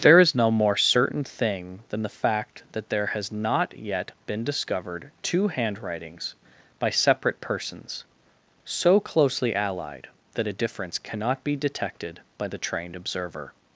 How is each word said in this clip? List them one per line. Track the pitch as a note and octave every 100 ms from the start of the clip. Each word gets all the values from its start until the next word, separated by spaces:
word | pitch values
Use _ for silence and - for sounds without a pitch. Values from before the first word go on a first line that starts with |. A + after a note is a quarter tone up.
There | D3 F3
is | F3
no | B2+ A2+
more | A2+ G#2+ G2+
certain | - B2 B2+ D3
thing | C#3 - A2+ F#2+ F2+ F#2 -
than | A2
the | A2
fact | - A#2+ G#2+ G#2+ - -
that | A2+ G#2+
there | G#2+ G#2
has | G#2+ G2+
not | G#2+ G#2+ C#3+ F3+ -
yet | A2 F#2 F2 -
been | - G#2+
discovered | A#2+ C#3 - G2 F2+ F2 D2 _
two | - F3 G3+
handwritings | D3 A2+ G#2 G2 E2+ E2 E2+ - - _ - _ _
by | A2+
separate | - - C3 A#2+ -
persons | - G#2 - F2 - - - _ _ _ _ _
so | - - F3 G3+
closely | - D#3+ C#3 - A#2+
allied | G2+ G2+ F#2 D#2 C#2 - _ _
that | - G#2+
a |
difference | G2 A#2 - F2+ -
cannot | - A2 A2 C3+
be | D3
detected | C#3+ C#3+ - F#2+ - E2+ E2 _ -
by | G#2
the | F#2+
trained | - E2+ F2
observer. | F2+ F#2 F#2 F2 D#2 C#2 _ _